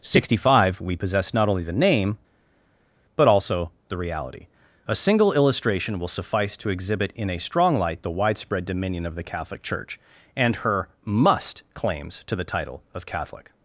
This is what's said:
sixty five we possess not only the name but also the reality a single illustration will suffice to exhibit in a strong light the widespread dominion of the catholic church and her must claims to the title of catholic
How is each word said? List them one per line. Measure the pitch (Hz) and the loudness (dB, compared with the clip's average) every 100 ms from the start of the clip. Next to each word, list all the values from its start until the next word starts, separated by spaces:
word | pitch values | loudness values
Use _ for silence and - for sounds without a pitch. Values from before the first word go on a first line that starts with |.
sixty | - - - 110 | 4 2 2 0
five | 131 131 95 95 | 4 6 4 0
we | 90 | -6
possess | 90 95 95 95 | -4 0 0 0
not | 113 104 | 0 2
only | 92 | 0
the | 80 | -2
name | 92 196 127 95 107 _ _ _ _ _ _ _ _ _ | 0 2 2 0 -4 _ _ _ _ _ _ _ _ _
but | - 135 | 4 6
also | 101 - 90 85 _ _ | 6 4 -2 -4 _ _
the | 90 | -6
reality | 87 78 65 - - _ _ _ - | -4 -6 -8 -12 -20 _ _ _ -4
a | |
single | 110 190 214 208 | 0 4 4 4
illustration | 147 139 - 117 95 - 98 | 6 4 4 0 0 -2 -4
will | 85 | -4
suffice | - 92 110 101 - | -6 -2 -2 -2 -4
to | 107 | -4
exhibit | 92 92 104 98 | -4 -2 -2 -2
in | - 101 | -4 -6
a | 87 | -4
strong | - 170 180 131 | -4 2 2 2
light | 85 82 | 0 -2
the | 90 | -6
widespread | 85 107 107 - 95 | 0 0 0 -4 -4
dominion | 90 92 95 90 | -2 -4 -2 -4
of | 85 | -6
the | 82 | -6
catholic | 85 87 78 98 | -8 -8 -8 -10
church | - 82 58 - _ _ _ | -8 -8 -8 -16 _ _ _
and | - 120 104 | 0 0 2
her | 113 101 - _ | 0 -2 -4 _
must | - 104 175 160 - - _ | -4 2 2 2 -4 -10 _
claims | - 107 76 80 - | -6 -4 -4 -8 -12
to | - 95 | -6 -6
the | |
title | 85 87 69 65 _ | -4 -6 -6 -12 _
of | 90 | -14
catholic | - 82 73 55 - _ | -8 -8 -8 -14 -20 _